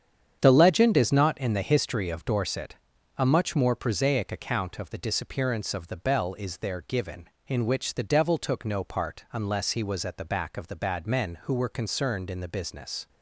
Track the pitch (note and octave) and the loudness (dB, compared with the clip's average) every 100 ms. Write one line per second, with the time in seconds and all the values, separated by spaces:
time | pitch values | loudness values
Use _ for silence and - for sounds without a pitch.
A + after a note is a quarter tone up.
0 | _ _ _ _ C#3 C3 F3 F3 A#3 E3+ | _ _ _ _ 8 10 8 8 4 6
1 | A#2 C#3 D3+ - B2+ G#2 - D3 - A#2 | 4 4 4 2 -2 0 2 2 2 -2
2 | F2+ E2 - G#2+ F#2+ - D2 - _ _ | -2 -4 -2 -2 -2 -6 -10 -14 _ _
3 | _ - C3 D#3+ - D3+ B2 A#2+ B2 G#2+ | _ 0 4 4 2 2 2 2 -2 0
4 | C3+ C3+ F#2+ - - A#2 F#2 - G2 - | 0 0 -2 -8 -4 -2 -2 -8 -8 -6
5 | A2+ - - - C3 A2+ - F#2+ E2+ F2 | -4 -4 -4 -2 -2 -2 -4 -8 -8 -4
6 | C3 C3+ F2+ F#2+ G2 - G#2 F2+ - B2+ | 0 0 0 -4 -8 -6 -6 -6 -4 -4
7 | F#2+ - - _ _ B2+ A2+ C3 - - | -4 -12 -18 _ _ -2 0 0 -2 -6
8 | G#2+ D3 D#3+ E3 - A#2+ A2 G#2 F#2 F#2+ | 2 2 4 0 -2 -4 -2 -4 -2 -4
9 | D#2+ - _ A2+ G#2 G2+ - A#2+ G2+ F#2+ | -4 -8 _ -6 -2 -2 -2 -4 -4 -4
10 | F#2 - E2 F#2+ D#2+ - E2+ - G2 F2+ | -6 -8 -6 -4 -4 -8 -10 -6 -4 -4
11 | E2+ C3 F#2+ E2+ - B2 B2 - A2 - | -2 -2 -2 -6 -4 -2 -2 -4 -6 -4
12 | C3+ G2+ F#2 F2+ F2+ G2 E2+ D2 - - | -2 -4 -4 -6 -6 -6 -6 -10 -12 -12
13 | - _ | -12 _